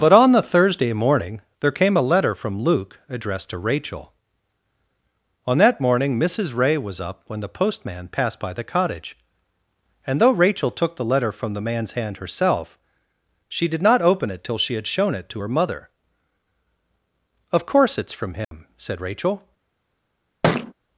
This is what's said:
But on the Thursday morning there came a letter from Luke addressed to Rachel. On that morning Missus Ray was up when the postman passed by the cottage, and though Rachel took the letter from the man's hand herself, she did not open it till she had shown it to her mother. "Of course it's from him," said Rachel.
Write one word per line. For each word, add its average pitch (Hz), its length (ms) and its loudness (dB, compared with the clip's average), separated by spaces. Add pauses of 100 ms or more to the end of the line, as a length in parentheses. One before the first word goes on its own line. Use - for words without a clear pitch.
But 156 120 8
on 247 180 8
the 247 100 6
Thursday 175 520 2
morning 107 480 0 (180)
there 143 180 -2
came 196 180 2
a 135 140 2
letter 151 240 2
from 104 320 -6
Luke 135 340 -2 (120)
addressed 110 400 -6
to 90 80 -8
Rachel. 110 560 -6 (1300)
On 127 120 2
that 220 240 4
morning 127 360 2
Missus 160 360 -2
Ray 135 240 2
was 101 240 -8
up 87 240 -8
when 107 160 -8
the 101 80 -8
postman 90 580 -4
passed 120 320 -4
by 92 140 -6
the 117 100 -8
cottage, 156 540 -4 (880)
and 139 160 0
though 254 100 6
Rachel 180 400 2
took - 240 -4
the 127 80 -6
letter 117 300 0
from 110 180 -6
the 104 80 -4
man's 113 320 -4
hand 107 240 -6
herself, 95 600 -4 (680)
she - 220 -4
did 156 140 -4
not 226 180 4
open 175 300 2
it 92 120 -10
till 117 140 -4
she 113 200 -2
had 107 120 -6
shown 190 260 0
it 92 140 -8
to 104 140 -10
her 101 80 -6
mother. 120 420 -2 (1600)
"Of 175 140 2
course 185 320 4
it's - 160 -8
from 92 200 -8
him," 82 340 -12 (100)
said 90 240 -8
Rachel. 104 480 -6 (1500)